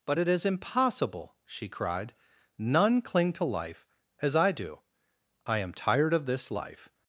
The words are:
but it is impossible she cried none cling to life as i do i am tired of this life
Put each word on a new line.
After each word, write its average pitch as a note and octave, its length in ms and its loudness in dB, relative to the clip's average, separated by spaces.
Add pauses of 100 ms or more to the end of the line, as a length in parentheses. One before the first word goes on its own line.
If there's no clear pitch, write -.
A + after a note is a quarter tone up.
but C#3+ 140 2
it E3+ 100 2
is F3+ 180 2
impossible F#3+ 880 0 (100)
she - 220 -10
cried G2 460 -4 (440)
none F3+ 440 4
cling F3 320 0
to - 100 -4
life E2+ 420 -4 (340)
as C#3+ 160 0
i F3+ 160 4
do F2 300 -8 (640)
i A2 120 0
am F#2 160 -4
tired D3 400 2
of D3+ 120 0
this B2+ 240 -4
life D#2 400 -8 (180)